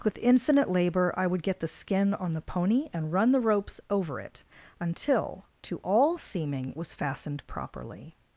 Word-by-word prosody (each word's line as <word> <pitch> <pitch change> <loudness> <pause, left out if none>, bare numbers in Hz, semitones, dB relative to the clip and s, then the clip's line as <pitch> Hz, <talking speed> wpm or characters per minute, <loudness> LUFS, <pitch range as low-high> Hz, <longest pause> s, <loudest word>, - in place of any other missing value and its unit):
With 215 -2 0
infinite 255 +2 +5
labor 180 0 +2
I 185 0 +1
would 180 -2 -1
get 190 +1 -2
the 165 - -3
skin 200 +4 +1
on 180 -5 -3
the 160 - -4
pony 210 - 0
and 160 -1 -4
run 220 +7 +5
the 270 - +5
ropes 215 -4 0
over 190 -10 -1
it - - -10 0.4
until 190 +3 -1 0.2
to 175 - -6
all 265 - +4
seeming 145 - -4
was 165 0 -5
fastened 145 +1 -4
properly. - - -10
185 Hz, 170 wpm, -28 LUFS, 165-220 Hz, 0.4 s, infinite